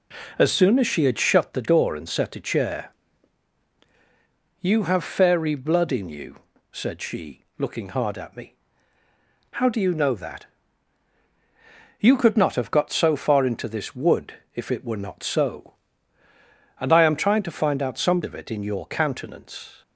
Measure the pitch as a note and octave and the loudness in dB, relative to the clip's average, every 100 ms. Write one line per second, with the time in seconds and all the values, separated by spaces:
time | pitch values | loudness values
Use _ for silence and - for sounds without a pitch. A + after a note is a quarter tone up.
0 | _ - - - C#3+ - F#3 B3+ B3+ - | _ -18 -14 2 2 4 4 4 2 0
1 | C#3 - - F3+ - C3 A#2 E3 G#2+ D2+ | 0 0 2 2 0 -6 2 4 4 -2
2 | E2 - C3+ G2+ - D#3 A2+ D#2 - _ | -6 -4 -4 -6 -4 -2 -2 -4 -10 _
3 | _ _ _ _ _ _ _ _ _ _ | _ _ _ _ _ _ _ _ _ _
4 | _ _ _ _ _ _ F3 A3 E3 F#3 | _ _ _ _ _ _ 0 0 2 -2
5 | - - F3+ F3 D#3+ C#3+ C3 E3+ F3 B2 | -2 2 4 4 0 -2 0 2 2 -2
6 | F2+ D2 C2+ C#2 _ _ _ - B2 E2+ | -4 -10 -12 -14 _ _ _ -8 -8 -8
7 | - A2 D#2 C2+ _ - C#3 - F#2+ C3 | -8 -8 -10 -14 _ -6 -6 -4 -6 -2
8 | A2 G2+ E2+ - - _ _ _ _ _ | -2 -4 -12 -14 -18 _ _ _ _ _
9 | _ _ _ _ _ - B3+ A3+ F#3 D#3+ | _ _ _ _ _ -2 -2 0 -2 0
10 | C#3+ G#2+ E2 - - _ _ _ _ _ | 0 0 -6 -14 -20 _ _ _ _ _
11 | _ _ _ _ _ _ - - - _ | _ _ _ _ _ _ -20 -20 -20 _
12 | G#3+ C4+ A#3 - F3 - A#2 D3+ - - | 4 6 4 4 2 0 0 0 0 0
13 | D#3+ D3 - C#3+ C3 A2+ A2 A2 - B2 | 2 2 2 2 2 -2 -6 -6 -8 -2
14 | D#3+ C#3 - - _ - - B2+ A#2+ G#2+ | 2 2 -2 -20 _ -10 -6 -6 -4 -6
15 | G2 - - - C3+ D#2 - _ _ _ | -8 -10 -4 -2 -2 -4 -18 _ _ _
16 | _ _ _ _ _ _ _ _ C3+ E3 | _ _ _ _ _ _ _ _ 4 6
17 | D#3+ D3+ G3+ G#3+ E3+ - D3+ C#3+ C3+ - | 6 4 2 0 -2 -2 -2 0 -4 -2
18 | - F3+ - D#2 - G#2 G#2 G2+ D#2+ - | 0 0 -2 -10 -8 -6 -4 -4 -6 -2
19 | D#3 B2+ - - - - - - _ | -2 -2 -10 -14 -16 -18 -18 -20 _